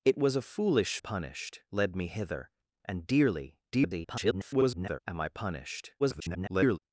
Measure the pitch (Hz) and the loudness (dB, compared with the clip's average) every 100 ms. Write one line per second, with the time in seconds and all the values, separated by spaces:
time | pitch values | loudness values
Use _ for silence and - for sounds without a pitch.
0 | 135 139 139 131 - - 208 131 95 - | 2 4 2 2 -4 -2 4 4 2 -4
1 | - 101 71 - - - _ 101 101 90 | -4 -4 -4 -8 -12 -14 _ 0 2 0
2 | 87 110 87 76 67 _ _ _ - 92 | -4 -4 -4 -6 -8 _ _ _ -8 -6
3 | 82 135 139 80 67 _ _ 123 135 87 | 0 4 4 2 -6 _ _ 0 2 0
4 | 82 123 101 92 - 135 131 85 92 73 | -4 0 0 0 0 2 2 2 -6 -6
5 | - 85 78 - 104 76 - - - _ | -6 -4 -4 -4 -6 -6 -8 -12 -14 _
6 | 139 - 82 87 95 95 127 92 _ | 0 0 -6 -6 0 4 4 2 _